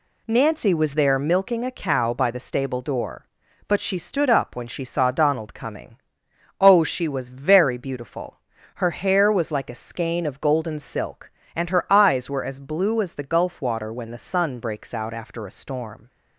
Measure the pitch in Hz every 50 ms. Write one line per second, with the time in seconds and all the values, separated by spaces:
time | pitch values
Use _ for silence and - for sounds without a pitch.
0 | _ _ _ _ _ - 220 240 277 311 320 - - 208 175 156 156 147 139 151
1 | 143 139 135 135 139 156 175 185 196 - 240 226 247 254 254 - - 202 151 131
2 | 120 117 123 131 135 120 110 123 - - - 143 135 135 131 127 127 - 135 123
3 | 113 87 64 - _ _ _ _ _ _ _ _ _ _ 208 202 - - 196 175
4 | - - - 277 294 262 233 151 104 _ - 123 120 117 - - 131 - - 147
5 | 131 127 131 160 156 147 139 120 107 107 - - - 117 107 80 60 - 117 _
6 | _ _ _ _ _ _ _ _ _ _ _ _ 190 196 190 170 160 - - -
7 | 170 151 139 131 123 123 127 131 139 175 196 190 160 135 123 123 - 131 131 -
8 | - - - - 87 - _ _ _ _ _ _ - _ _ - 190 175 160 -
9 | 190 196 190 196 202 208 214 190 156 - 156 139 135 - 120 - - - - -
10 | 170 165 170 175 170 151 135 - - 147 151 160 156 170 156 151 - - - 147
11 | 110 78 - _ - - _ _ _ _ _ - 170 160 185 175 - - - 208
12 | 208 180 139 127 - - 139 135 95 135 131 139 139 135 151 165 190 214 226 226
13 | 202 - - - 139 _ 165 165 180 180 - - 139 123 113 110 110 110 113 123
14 | 117 113 117 117 - - - 180 175 147 127 120 110 113 107 - - - - 113
15 | 107 113 117 113 110 - - 120 107 92 - - - - 135 127 120 110 107 -
16 | 110 120 _ _ _ _ _